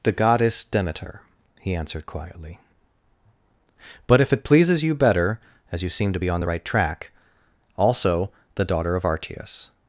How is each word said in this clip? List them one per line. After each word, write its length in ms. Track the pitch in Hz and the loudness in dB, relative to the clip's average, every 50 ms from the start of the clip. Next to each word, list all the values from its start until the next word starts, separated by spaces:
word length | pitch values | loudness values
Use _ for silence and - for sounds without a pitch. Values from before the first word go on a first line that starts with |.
| - | 0
"The 80 | 113 | 0
goddess 520 | 101 - 110 113 117 117 117 117 - - - | 0 2 2 2 4 4 2 0 0 -4 -8
Demeter," 580 | _ - 107 95 85 78 - - - - - _ _ _ _ _ _ _ _ | _ -2 -2 -2 -2 -6 -8 -12 -14 -16 -18 _ _ _ _ _ _ _ _
he 160 | - 92 92 | -6 -6 -4
answered 300 | 85 80 - - 80 - | -4 -6 -6 -8 -12 -12
quietly; 540 | - - 76 78 90 - 85 80 80 87 - _ _ _ _ _ _ _ _ _ _ _ _ _ _ _ _ _ _ _ _ _ _ _ _ - - - - _ | -10 -12 -12 -12 -12 -16 -16 -16 -16 -18 -20 _ _ _ _ _ _ _ _ _ _ _ _ _ _ _ _ _ _ _ _ _ _ _ _ -20 -20 -20 -20 _
"but 140 | - 120 123 | 4 6 6
if 120 | 139 - 139 | 6 2 0
it 100 | 120 - | -2 4
pleases 400 | - 147 156 175 170 180 156 156 | 4 6 6 6 4 2 0 0
you 120 | 160 156 | -2 0
better, 440 | 139 139 120 95 90 85 98 110 - _ _ _ _ _ _ | 4 4 4 4 4 0 0 -2 -6 _ _ _ _ _ _
as 120 | - 90 92 | -6 -4 -4
you 60 | 87 | -4
seem 220 | - - 104 98 92 | -2 -2 -2 0 0
to 60 | |
be 120 | 90 90 90 | -2 -2 -2
on 120 | 87 87 | -2 -2
the 80 | 87 | -2
right 200 | 87 85 85 _ | -2 -4 -4 _
track, 460 | - - 110 90 76 80 _ - - _ _ _ _ _ _ _ _ _ _ _ _ _ | -2 0 0 0 0 -4 _ -14 -20 _ _ _ _ _ _ _ _ _ _ _ _ _
also 540 | - 95 113 123 - - 95 87 85 95 101 _ _ _ _ _ | 2 2 2 2 2 0 0 0 0 -2 -6 _ _ _ _ _
the 100 | - 98 | -4 -2
daughter 300 | 87 92 82 82 85 90 | 0 0 -2 0 -2 -2
of 100 | 90 87 | 0 0
Archias." 640 | 87 80 78 - - - - - - - - - - _ _ _ | -2 -2 -2 -6 -12 -14 -12 -10 -10 -10 -10 -12 -16 _ _ _